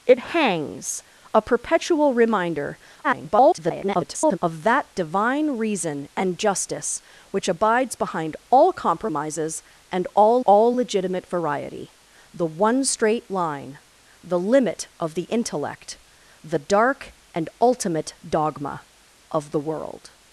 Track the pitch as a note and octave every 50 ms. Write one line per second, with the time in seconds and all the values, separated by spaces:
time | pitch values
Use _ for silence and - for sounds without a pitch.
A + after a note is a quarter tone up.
0 | _ - B3+ A#3+ - - - E4+ D4+ A#3 F3+ D#3+ C#3+ - F#2 B2 - - - -
1 | - - - - - - - A3 - - B3 A#3 - - E4 D#4+ - - F4+ D4
2 | D4+ C#4+ B3 A#3 A3+ A3+ A3+ G3 F3 F3 D#3+ D3 C#3+ D3 D#3+ - - - - -
3 | - D4+ B3+ C3 B2+ D#3 - G#3 B3+ D#4 F4+ - D#3 F3 D3 D3 F3 G3 G3+ F3+
4 | D#3+ - - - - D#4 B3+ E3+ - E3+ E3 D#3+ D3+ A3 A#3+ C4+ - - _ -
5 | F3 D#3 D#3+ G3 G#3+ A#3+ C4+ D4 D#4 D4+ C4+ G#3+ A3+ A3 G#3 F3+ - E3 D3 C#3+
6 | C#3+ - _ - G3 F#3 F3 - - G#3 F#3+ - - - D3+ C#3+ - - - -
7 | - - - - - - - G3 - - F3 E3 A3 G#3+ A3+ B3+ C4+ A#3 - _
8 | G#3+ F#3 - F3+ D#3+ D#3+ - - _ _ A#3+ C4 D#4+ - B3+ - - G#3 E3+ E3
9 | - A3 D#3 D3 D3 D#3 D3 F3 D3+ D#3+ D#3+ - - - - - _ _ - F#3
10 | F3+ - _ G3+ G#3 A3 A#3+ B3+ B3+ - G3+ G3+ A3+ A#3+ B3 B3 B3 - - G3
11 | F#3 F#3 F3+ F3+ - - - F3 E3 D3 C#3+ C3+ C3 C3+ - - - - _ _
12 | _ _ _ - - _ - - F3 D#3+ D#3 D#3+ G#3 A3 B3 C4+ C#4 B3+ - -
13 | A#3+ G#3+ A3 A#3+ - _ G3 F#3 F3 D#3+ D3 C#3 C3 B2+ C#3 C#3 _ _ _ _
14 | _ _ _ _ - E3+ F3+ F3 F3+ G3+ B3 C#4 B3 F3+ - - - - _ _
15 | E3+ D#3+ D#3 F#3 E3 - - A#3+ A3+ - - D3+ C#3+ A2 D#3 _ - - - -
16 | _ _ _ _ _ - - _ - D#3 D#3 D#3 C#3+ - G3 G3+ A3+ B3+ C4+ -
17 | - - - _ _ _ - F3 E3 - _ _ A3+ B3 B3 B3 - G3+ D#3+ D#3
18 | D3+ - - _ - E3+ D#3 E3 D3+ D#3 C#3 - C#3+ C#3 C3+ C#3 - _ _ _
19 | _ _ _ _ _ _ - D#3+ D3 D3 D3+ D#3 C#3 D#3 D#3 D3 - - - -
20 | - - _ _ _ _